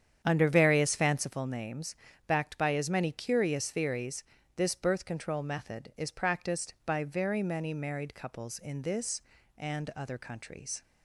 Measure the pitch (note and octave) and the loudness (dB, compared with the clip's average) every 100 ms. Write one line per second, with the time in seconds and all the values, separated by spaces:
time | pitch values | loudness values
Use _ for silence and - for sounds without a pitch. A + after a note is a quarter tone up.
0 | _ _ E3 E3 D#3 E3+ D#3 D3+ D3 - | _ _ 2 6 6 8 8 6 4 4
1 | D3+ C#3+ C3 C#3 C3 B2 A2 B2+ D#3+ - | 2 2 -2 -4 -4 -4 -6 -8 -10 -12
2 | - - - D#3 D#3+ - D3+ D3 D3 F#3 | -20 -20 0 0 0 0 2 2 2 2
3 | E3+ - - B3 F#3 C#3+ - - D3+ B2 | 0 -2 0 2 4 0 -2 -2 -2 -2
4 | B2 - _ _ _ - F3+ - F3+ F#3+ | -4 -8 _ _ _ 0 0 2 0 0
5 | - E3 - D3+ C#3+ D3 - A2+ - - | -2 -6 -2 -4 -2 -6 -6 -12 -12 -8
6 | D#3 - F3+ F3 - F3 - - - D#3 | -8 -2 0 0 -2 -2 -4 -8 -2 -2
7 | D3 D#3+ F#3+ G#3 F#3+ E3 D#3+ D#3 C#3+ C#3+ | -2 -2 0 0 0 -2 -2 -4 -4 -4
8 | C#3+ - C3 - A#2 - - C#3+ C#3+ G#3 | -8 -8 -10 -8 -10 -8 -6 -4 -2 -2
9 | A#3 - _ - _ _ D3+ D3+ D3+ - | -4 -8 _ -20 _ _ -6 -4 -6 -8
10 | C3+ B2 - A2+ - - - - _ _ | -8 -8 -8 -12 -12 -14 -10 -10 _ _